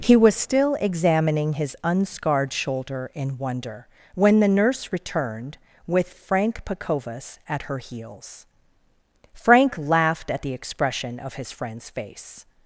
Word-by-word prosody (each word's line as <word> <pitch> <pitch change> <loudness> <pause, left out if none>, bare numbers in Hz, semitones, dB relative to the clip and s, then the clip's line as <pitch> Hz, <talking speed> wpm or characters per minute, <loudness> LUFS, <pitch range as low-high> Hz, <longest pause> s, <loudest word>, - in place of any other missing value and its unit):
He 245 - +9
was 225 -2 +8
still 275 +5 +2
examining 160 -5 +2
his 150 -2 -4
unscarred 160 -6 0
shoulder 130 -1 -4
in 135 -2 -5
wonder, 125 -3 -7 0.3
when 205 +3 +6
the 205 - +5
nurse 210 +3 +2
returned, 140 -6 -5 0.3
with 180 +1 0
Frank 205 +4 -1
Pacovas 135 - -6
at 145 -1 -4
her 135 -2 -6
heels. 115 -2 -14 0.9
Frank 250 +3 +6
laughed 160 +1 +1
at 140 - -4
the 140 -2 -5
expression 125 -1 -4
of 135 +1 -10
his 130 -3 -9
friend's 115 -1 -10
face. - - -12
155 Hz, 135 wpm, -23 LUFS, 130-190 Hz, 0.9 s, He